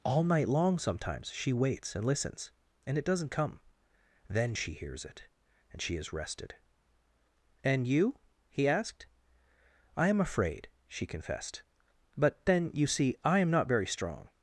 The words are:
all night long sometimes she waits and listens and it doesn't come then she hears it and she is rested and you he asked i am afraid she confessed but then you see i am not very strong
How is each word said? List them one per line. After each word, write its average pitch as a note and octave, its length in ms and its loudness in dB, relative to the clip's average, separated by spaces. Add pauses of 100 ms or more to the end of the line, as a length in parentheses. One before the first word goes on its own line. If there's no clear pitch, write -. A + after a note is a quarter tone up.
all C3+ 200 4
night D#3+ 260 4
long E3+ 300 4
sometimes - 500 -4
she - 240 -2
waits B2+ 420 0
and G2+ 80 -2
listens - 480 -2 (360)
and C3+ 100 0
it C#3+ 80 -2
doesn't F3 240 0
come - 300 -2 (680)
then A2+ 280 0
she - 180 -6
hears C#2+ 320 -10
it - 240 -16 (460)
and - 80 -12
she E2+ 160 -2
is D2+ 160 -8
rested - 420 -10 (1080)
and C3+ 200 2
you D#3+ 320 2 (320)
he C#3 200 0
asked - 380 -2 (920)
i E3 100 2
am G#3 140 4
afraid - 480 -2 (180)
she - 180 -6
confessed - 580 -8 (520)
but C#3+ 300 0
then F3 280 4
you D3 140 2
see C3+ 380 0
i F3 140 4
am E3+ 120 4
not D#3+ 160 4
very A#2 200 2
strong E2 420 -6 (140)